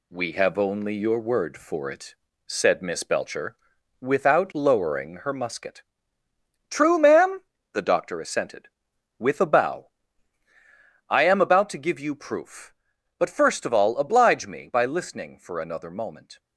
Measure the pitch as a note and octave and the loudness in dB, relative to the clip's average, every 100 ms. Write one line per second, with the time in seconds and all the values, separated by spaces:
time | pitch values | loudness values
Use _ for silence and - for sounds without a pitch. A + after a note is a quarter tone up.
0 | _ F2 F2 F2 F#2+ F2 G2+ G#2 G#2 G#2 | _ -8 -6 2 2 2 -2 -2 -6 -4
1 | A2 A#2 A2 A#2+ D#2+ - - E2 C#2 C#2 | -2 -2 -2 -4 -4 -10 -10 -8 -8 -12
2 | - _ _ _ _ - G#2 F2 F2+ E2 | -18 _ _ _ _ 0 2 2 -2 -6
3 | - D#2 C#2 D2+ D2+ _ _ _ _ _ | -2 -2 -2 -10 -10 _ _ _ _ _
4 | C3 C#3 C#3+ D#3+ G3 G3+ C#3+ A#2 E2 C#2 | -2 0 2 2 0 0 2 2 0 -4
5 | D2 F2 C#3+ C#3 A#2+ - - - _ _ | -8 -10 -10 -8 -8 -10 -16 -18 _ _
6 | _ _ _ _ _ _ _ - D#4 F4 | _ _ _ _ _ _ _ 0 2 6
7 | D4 D#4 F#4+ F#4+ _ _ _ - F3+ F2 | 8 8 4 -2 _ _ _ -6 0 0
8 | - E2+ D2+ - F#2 - _ _ _ _ | -2 -12 -6 -6 -6 -12 _ _ _ _
9 | _ _ A#2+ D3 F3+ D#3+ E2 - _ _ | _ _ -2 0 4 4 2 -6 _ _
10 | _ _ _ _ _ _ _ _ _ _ | _ _ _ _ _ _ _ _ _ _
11 | _ B2+ D#3+ G3 D#3+ F3+ G#3 D#3 D3 C#3+ | _ 2 4 4 4 4 2 -6 -6 -6
12 | D3 C#3 - G2 - - - _ _ _ | -6 -8 -8 -8 -8 -20 -20 _ _ _
13 | _ _ F3 - C#4+ - C#3+ A2+ G#2 A#2+ | _ _ -4 2 0 0 0 2 2 0
14 | D3 A#3 A#3 D3 G#2 E2+ - A#2+ B2 E3 | 0 4 4 2 -4 -14 -4 -2 0 -4
15 | E3 A2 D#2 C2 - E2+ E2 D#2+ E2 F#2 | -8 -12 -14 -16 -10 -8 -8 -10 -10 -10
16 | G#2+ D2+ B1+ - _ | -10 -12 _ -20 _